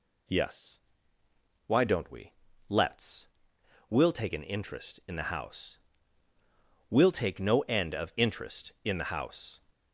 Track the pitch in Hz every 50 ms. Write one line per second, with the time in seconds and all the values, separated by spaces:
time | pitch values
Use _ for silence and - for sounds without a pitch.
0 | _ _ _ _ _ _ 95 87 71 - - - - - - - _ _ _ _
1 | _ _ _ _ _ _ _ _ _ _ _ _ _ - 110 120 127 98 98 85
2 | 76 - - 58 50 - _ _ - - - - _ - 101 107 95 - - -
3 | - - - - - _ _ _ _ _ _ _ _ _ _ _ _ _ 107 123
4 | 160 175 160 - 110 92 - 78 73 85 101 107 104 - - 64 - - - -
5 | _ - 87 80 73 - 87 76 58 - - - - - - _ _ _ _ _
6 | _ _ _ _ _ _ _ _ _ _ _ _ _ _ _ _ _ _ 104 127
7 | 170 185 175 - 120 98 92 - 92 101 113 139 - - 117 104 87 80 78 76
8 | 82 - _ - 117 113 - - 60 55 - - - - _ _ _ 107 98 85
9 | 78 - 92 73 64 57 - - - - - - _ _ _ _ _ _